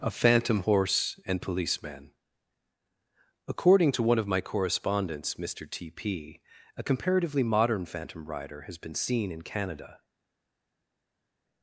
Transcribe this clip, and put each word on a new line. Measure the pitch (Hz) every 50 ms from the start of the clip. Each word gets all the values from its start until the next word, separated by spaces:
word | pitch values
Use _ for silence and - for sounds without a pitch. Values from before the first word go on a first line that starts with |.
| -
A | 98
Phantom | - - - 117 120 117 117 - 113 101
Horse | 92 110 104 98 95 92 - - - - - - _
and | - 95 90
Policeman | - - 90 92 87 82 - - - 80 71 69 73 73 _ _ _ _ _ _ _ _ _ _ _ _ _ _ _ _ _ _ _ _ _ _ _ _ _ _ _ -
According | 131 - - 175 190 190 175 147 131
to | - 117
one | 113 120
of | 117 104 101
my | 95 95
correspondents, | 90 - - 104 95 87 - - - 101 101 101 98 85 80 73 73 - -
Mister | - 87 85 - - 82
T | 76 - - 85 80
P, | - - - 107 98 82 76 76 78 - _ _ - - - - _
a | - -
comparatively | - 135 - - 180 185 185 175 156 139 143 123
modern | 113 107 107 113 117 113 98 90
phantom | - - 82 80 - - 82 78
rider | 80 78 71 69 71 73 76
has | - - 87
been | - - 82 80
seen | - - - 127 117 107 95
in | 82 80
Canada. | 80 - - 107 101 95 82 73 69 - - - _ _ _ _ _ _ _ _ _ _ _ _ _ _ _ _ _ _ _ _ _ _ _ _ _ _ _ _ _ _ _ _